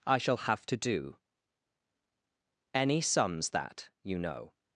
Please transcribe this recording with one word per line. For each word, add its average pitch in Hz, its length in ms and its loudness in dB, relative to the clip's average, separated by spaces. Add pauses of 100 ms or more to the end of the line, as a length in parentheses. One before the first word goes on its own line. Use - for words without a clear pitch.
I 131 120 4
shall 127 200 2
have - 300 0
to 123 100 0
do 78 400 -2 (1600)
any 139 280 2
sums 92 480 0
that, - 400 -6 (140)
you 95 140 -4
know. 76 360 -6 (220)